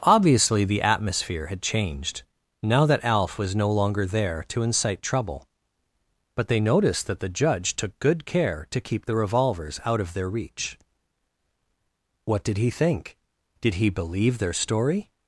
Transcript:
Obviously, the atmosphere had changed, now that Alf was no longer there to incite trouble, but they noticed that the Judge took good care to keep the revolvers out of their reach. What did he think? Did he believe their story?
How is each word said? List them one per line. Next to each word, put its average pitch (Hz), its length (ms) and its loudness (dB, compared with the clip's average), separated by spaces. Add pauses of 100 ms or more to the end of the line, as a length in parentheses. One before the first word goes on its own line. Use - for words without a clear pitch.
Obviously, 147 600 6
the 101 160 0
atmosphere 92 640 0
had 92 140 -8
changed, 78 600 -4 (400)
now 123 240 4
that 147 160 2
Alf 107 340 0
was 98 180 -2
no 104 160 2
longer 101 340 2
there 90 420 -2
to 120 160 -4
incite 113 380 -2
trouble, 95 440 -4 (880)
but 117 120 -2
they 113 120 2
noticed 120 480 2
that 98 120 -4
the 98 100 -4
Judge 92 460 -2
took - 240 -8
good 151 260 0
care 101 460 -2
to - 80 -4
keep - 260 -4
the 113 100 -2
revolvers 107 680 -2
out 117 140 0
of 87 140 -4
their 92 160 -4
reach. - 480 -8 (1500)
What 107 180 0
did 107 140 0
he 117 140 2
think? - 460 -2 (420)
Did 110 160 0
he 104 140 2
believe 98 500 0
their 87 140 -2
story? 123 580 -2 (160)